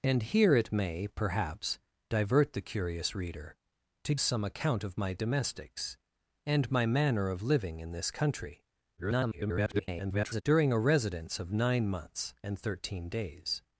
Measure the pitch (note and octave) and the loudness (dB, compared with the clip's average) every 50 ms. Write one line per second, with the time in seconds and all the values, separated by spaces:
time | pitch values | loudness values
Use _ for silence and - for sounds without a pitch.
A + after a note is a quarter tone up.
0 | - C3 C3 B2 A2 - - A3 A3 F#3+ D3 A#2+ A2 - A2 G#2 G2 F2 E2 E2 | 2 2 2 2 0 2 4 6 8 8 8 6 6 4 0 0 0 0 -2 -4
1 | G2 G#2 _ - G#2+ G2 - G#2+ F#2 D2+ D#2 - - - - - _ _ _ _ | -6 -6 _ -2 -2 0 0 0 -2 -2 -4 -6 -6 -6 -6 -8 _ _ _ _
2 | _ _ A2+ G#2+ G#2 G2+ A#2+ C#3+ D3 - - G2+ - - - G#2+ F2+ F2 E2+ E2 | _ _ 0 0 2 4 4 4 4 4 0 -8 -8 -4 -4 -4 -2 -2 -4 -2
3 | D#2 - - G2 F2+ E2+ D#2+ D#2 D2 D2 - _ _ _ _ _ _ _ _ _ | -4 -4 -4 -4 -6 -4 -6 -8 -12 -14 -16 _ _ _ _ _ _ _ _ _
4 | _ - D3 C#3 - - B2 A2+ G2+ G2 - - - D#3+ B2+ G#2 F#2+ G2+ - - | _ -2 0 0 0 0 0 0 -2 -2 -4 -2 0 0 0 0 -2 -4 -2 -2
5 | G2+ F#2+ F#2 - A2 A2+ C3 C#3+ B2 - - - D2+ - _ - - - - _ | -2 -2 -2 -2 -2 0 0 0 -2 -2 -6 -8 -14 -14 _ -12 -10 -10 -12 _
6 | _ _ _ _ _ _ _ _ _ D3 D3 D3 B2+ A2+ C3 B2+ A#2 A2+ A#2 C#3 | _ _ _ _ _ _ _ _ _ 0 2 2 2 2 2 2 2 2 2 4
7 | D3+ C#3+ A#2+ G#2 G2 F#2+ F#2+ F2+ G#2 B2 D3+ C3 G2 F2 D#2+ D#2+ E2 E2+ E2+ E2+ | 4 4 2 2 2 0 -2 -2 0 2 2 2 2 -2 -6 -6 -8 -6 -6 -6
8 | - - - - D3 D3 - - - D2 D2 _ _ _ _ _ _ _ _ - | -6 -6 -2 0 0 0 0 -2 -8 -10 -12 _ _ _ _ _ _ _ _ -6
9 | - G2+ A#2 B2+ C3 A#2 - - G#2 G#2+ G#2+ G#2+ G2+ - - G2+ - - F2 E2+ | -4 -2 0 0 0 -2 -2 -2 -2 -2 0 0 0 0 0 -2 -2 -2 -6 -4
10 | G2 G2 G2 G#2 G#2 - A2+ G#2+ - D3 D3+ D#3+ D3+ C3+ A#2+ A2 A2 C3+ D#3+ D3 | -4 -2 0 0 0 0 -2 -2 2 4 4 4 4 4 4 4 4 4 4 4
11 | A2 G2+ F2 E2 E2 - - - F#2+ F2 G#2 G#2+ A#2+ B2 B2 B2 A2+ G2+ F#2+ E2+ | 2 0 -4 -4 -6 -8 -6 -6 -4 -2 0 2 2 2 2 2 2 0 0 -2
12 | - - _ - - - - _ - G2+ G2+ - - A2 F#2+ - - - G2+ F2+ | -6 -10 _ -10 -10 -10 -12 _ -6 -6 -6 -4 -4 -4 -4 -4 -6 -8 -6 -6
13 | E2+ E2+ G2 A#2 G#2+ D#2 D2 E2+ - - - - _ _ _ | -6 -4 -4 -4 -4 -6 -8 -10 -6 -6 -6 -6 _ _ _